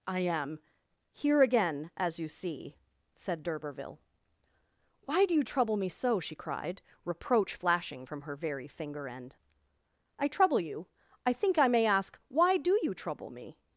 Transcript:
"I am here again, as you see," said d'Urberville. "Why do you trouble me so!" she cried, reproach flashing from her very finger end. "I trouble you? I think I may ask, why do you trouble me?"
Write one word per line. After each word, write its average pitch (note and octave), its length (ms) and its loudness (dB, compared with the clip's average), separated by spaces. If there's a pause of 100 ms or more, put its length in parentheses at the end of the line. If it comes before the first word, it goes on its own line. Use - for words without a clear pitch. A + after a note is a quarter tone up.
"I F#3 140 -2
am D#3 380 -2 (520)
here D4 300 4
again, F3+ 540 2
as F3 240 -2
you E3 80 -4
see," D3+ 500 -6 (360)
said D#3+ 300 -6
d'Urberville. C#3+ 560 -6 (1000)
"Why F4+ 240 2
do F4+ 80 -2
you D4+ 100 4
trouble A3 340 0
me F#3+ 120 -2
so!" A#3+ 300 0
she - 160 -6
cried, D#3 460 -6 (240)
reproach G3 500 0
flashing E3+ 500 0
from C#3+ 180 -8
her C#3+ 140 -8
very C#3+ 320 -6
finger D3 400 -8
end. B2+ 280 -12 (800)
"I C#4+ 100 0
trouble D#4+ 320 2
you? D#3 280 -6 (380)
I B3+ 80 4
think F#4+ 240 2
I C4+ 100 6
may A#3 180 4
ask, G3 420 0
why F4 300 4
do F4 240 2
you B3 120 -2
trouble - 360 -8
me?" A#2+ 280 -14 (180)